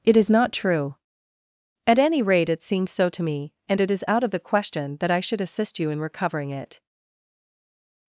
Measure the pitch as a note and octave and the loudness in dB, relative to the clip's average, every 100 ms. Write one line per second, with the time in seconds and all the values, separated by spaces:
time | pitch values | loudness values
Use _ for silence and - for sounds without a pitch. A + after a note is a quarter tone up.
0 | - A3 G3+ A3 A#3+ - G3 E3 C#3 - | 6 4 6 4 2 -2 0 0 -2 -8
1 | _ _ _ _ _ _ _ _ - A#3 | _ _ _ _ _ _ _ _ 2 4
2 | D4 D#4+ F#3+ F#3 E3 E3 - F#3+ F#3 - | 4 2 2 2 2 -2 -2 -2 -2 0
3 | F3+ - E3 D3 C#3+ _ - G3 G3 G3 | 0 0 -4 -4 -8 _ -4 0 0 -2
4 | - A3 A#3+ F#3 - G#3 - D#3 C#3 C#3+ | 0 -2 0 -4 -2 -2 -2 -6 -6 -4
5 | F3 F3 F3+ G#3 F#3 - G#3+ - D#3 D3+ | -2 0 -2 -4 -4 -4 -6 -4 -4 -2
6 | D#3 - F3 D#3 C#3+ C#3 - - _ _ | -6 -4 -4 -4 -6 -8 -10 -18 _ _
7 | _ _ _ _ _ _ _ _ _ _ | _ _ _ _ _ _ _ _ _ _
8 | _ | _